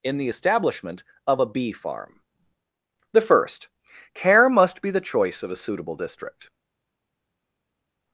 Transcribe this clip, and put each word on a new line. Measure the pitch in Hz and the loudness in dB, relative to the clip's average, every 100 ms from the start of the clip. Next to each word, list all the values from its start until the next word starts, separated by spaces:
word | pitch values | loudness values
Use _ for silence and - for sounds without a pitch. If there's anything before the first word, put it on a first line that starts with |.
In | 131 139 | -4 -4
the | 131 | -4
establishment | 110 180 226 160 - 87 90 _ _ - | -2 0 2 0 -4 -12 -14 _ _ -2
of | 131 | 0
a | 120 | 0
bee | 131 120 | -2 -6
farm | 95 80 58 50 _ _ _ _ _ _ _ _ _ _ | -6 -10 -10 -14 _ _ _ _ _ _ _ _ _ _
the | 220 | 0
first | 220 127 - - - _ _ - - | 4 2 2 -10 -16 _ _ -20 -20
care | - 180 208 254 | -2 4 6 6
must | 240 180 - | 6 4 2
be | 202 | -4
the | 190 | -4
choice | - 120 95 - | -2 0 0 -2
of | 92 | -8
a | 90 | -8
suitable | - 104 80 80 | -6 -6 -8 -8
district. | 85 - - _ - _ _ _ _ _ _ _ _ _ _ _ _ _ _ _ _ | -8 -8 -16 _ -20 _ _ _ _ _ _ _ _ _ _ _ _ _ _ _ _